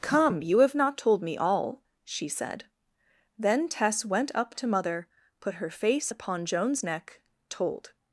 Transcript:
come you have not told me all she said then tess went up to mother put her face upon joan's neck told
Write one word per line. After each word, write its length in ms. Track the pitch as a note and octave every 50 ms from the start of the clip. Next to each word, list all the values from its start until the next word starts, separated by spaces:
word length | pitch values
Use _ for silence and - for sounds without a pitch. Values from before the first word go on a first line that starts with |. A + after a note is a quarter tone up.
come 400 | - - C4+ D4+ D#4+ D4 G3+ D#3
you 180 | D#3+ E3 F3+ A3+
have 160 | C4+ C4 C#4
not 220 | C#4+ C#4 C#4 C#4
told 240 | - - A#3 G#3+ F#3+
me 160 | E3 E3 D3+
all 460 | - D#3 F3+ G3+ F3+ - - B3+ - _ _ _ _ _
she 240 | - - - -
said 380 | D3 - - A#2+ - - - - _ _ _ _ _ _ _ _ _ _ _ _ _ _
then 320 | - A3 G3+ A3 C#4 E4 E4
tess 340 | - - A3+ G#3 G#3+ - -
went 280 | G#3+ F#3+ G#3 C#4 C#4 -
up 200 | - F3+ - -
to 120 | - -
mother 400 | A#3 G#3 F#3+ F3+ F3 E3+ E3+ E3+ _ _ _ _ _ _ _
put 160 | - G3+ F3
her 140 | E3+ G3 D#3+
face 420 | - - - G#3+ C4 D4 - -
upon 360 | A3+ - - - F3+ F3 E3+
joan's 380 | E3 F#3 E3+ F#3+ B3+ C#4+ C4 -
neck 380 | E3+ D#3+ E3 _ - - _ _ _ _ _ _ _
told 440 | - - F3+ D#3+ - - - - _ _ _ _